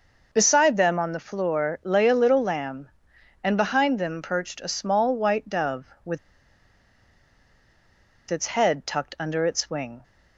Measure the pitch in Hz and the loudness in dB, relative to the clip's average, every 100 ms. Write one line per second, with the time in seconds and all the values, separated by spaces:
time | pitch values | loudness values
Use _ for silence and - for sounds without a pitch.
0 | _ _ _ 220 214 294 311 202 180 175 | _ _ _ 0 4 6 4 4 2 2
1 | 170 165 - 196 180 156 151 160 185 196 | -2 -6 -8 -4 -2 0 -2 -4 0 2
2 | 220 247 240 269 214 160 139 135 143 _ | 4 4 4 4 2 -4 -6 -10 -14 _
3 | _ _ _ _ 190 202 202 254 285 233 | _ _ _ _ -2 0 2 2 2 0
4 | 170 165 - 180 - - - - 196 202 | -2 -6 -4 -4 -4 -10 -8 -8 -2 0
5 | 240 247 214 214 - 185 147 131 131 _ | 0 0 0 -2 -2 -4 -2 -6 -12 _
6 | 170 170 _ _ _ _ _ _ _ _ | -10 -10 _ _ _ _ _ _ _ _
7 | _ _ _ _ _ _ _ _ _ _ | _ _ _ _ _ _ _ _ _ _
8 | _ _ - 165 - - 214 147 - 147 | _ _ -6 -6 -4 2 2 2 -2 -6
9 | - - 156 160 165 - - 151 123 120 | -6 -8 -4 -2 -2 -2 -6 -8 -8 -14
10 | _ _ _ | _ _ _